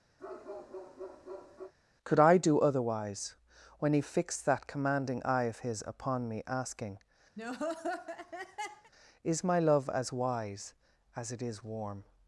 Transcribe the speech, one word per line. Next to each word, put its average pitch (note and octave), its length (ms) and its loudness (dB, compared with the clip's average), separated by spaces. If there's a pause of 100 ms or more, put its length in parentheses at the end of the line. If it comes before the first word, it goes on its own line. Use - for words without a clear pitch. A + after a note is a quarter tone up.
(2000)
"Could D3+ 120 6
I E3 200 10
do D#3 220 4
otherwise A2+ 760 0 (420)
when D3 140 2
he D3 80 6
fixed - 460 -2
that C3+ 200 2
commanding C#3 580 0
eye B2+ 200 2
of A#2 160 -2
his A2+ 260 -4
upon B2+ 420 -4
me A2 200 -4
asking, A#2+ 500 -6 (2250)
'Is E3 180 -2
my F3 180 2
love D3 280 6
as - 240 -2
wise A#2+ 600 -4 (420)
as A#2+ 160 -8
it A#2+ 100 -8
is A2 220 -6
warm?' G#2+ 400 -8 (240)